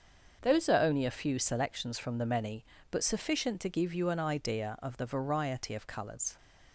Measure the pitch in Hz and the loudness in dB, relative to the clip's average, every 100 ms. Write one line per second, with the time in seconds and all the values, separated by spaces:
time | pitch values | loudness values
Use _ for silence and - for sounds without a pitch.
0 | - - - - 240 320 330 180 160 143 | -20 -20 -20 -2 4 4 6 6 6 4
1 | 131 - 151 131 - 120 135 - 123 117 | 2 0 -2 0 0 0 0 -2 -6 -6
2 | - 117 117 120 107 110 - - - 175 | -4 -2 0 0 -2 -8 -12 -20 -4 -2
3 | - 220 - 302 262 196 185 170 175 170 | 0 -2 0 0 0 -2 -2 0 0 2
4 | 175 170 156 151 120 110 107 110 135 123 | 0 2 0 0 0 -2 -2 -4 -8 -6
5 | 123 135 135 151 143 127 - 107 - - | -4 -2 0 0 0 -4 -4 -6 -6 -8
6 | 104 110 - - - - - | -8 -6 -8 -8 -20 -20 -20